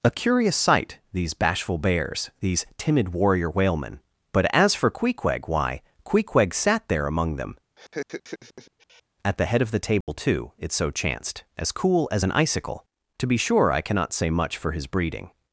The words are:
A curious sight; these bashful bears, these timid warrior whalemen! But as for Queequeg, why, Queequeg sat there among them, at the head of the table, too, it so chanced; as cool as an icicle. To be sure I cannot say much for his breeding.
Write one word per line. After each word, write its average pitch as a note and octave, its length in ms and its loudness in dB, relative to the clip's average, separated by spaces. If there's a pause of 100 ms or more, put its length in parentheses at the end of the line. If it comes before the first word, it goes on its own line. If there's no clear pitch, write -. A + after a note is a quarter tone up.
A - 60 4
curious A#3+ 460 2
sight; - 420 2 (160)
these F2 220 -2
bashful F2 420 -2
bears, E2+ 640 -2
these F#2 260 -2 (140)
timid A#2+ 340 0
warrior F2+ 380 2
whalemen! D#2+ 480 0 (340)
But F#2+ 180 4
as G3 220 4
for - 160 2
Queequeg, F2 580 -2
why, C#2+ 360 -2 (220)
Queequeg C3 500 2
sat G#3+ 320 0
there D2+ 180 0
among D#2+ 300 0
them, G#1+ 200 -8 (1700)
at G2 140 2
the F2+ 80 2
head A#2+ 160 2
of A2 100 0
the G#2+ 80 0
table, - 320 -2
too, D#2+ 460 -2
it F2 160 -6
so D2+ 160 0
chanced; - 540 -6 (140)
as D#2+ 140 -4
cool F3 400 2
as F#2+ 140 2
an F#2+ 80 2
icicle. - 540 -2 (340)
To C3 80 -2
be B2 80 2
sure C#3+ 340 2
I D2 120 0
cannot G2 300 0
say E2 200 0
much E2 260 0
for D#2 140 -2
his D2 160 -6
breeding. D#2 420 -2 (220)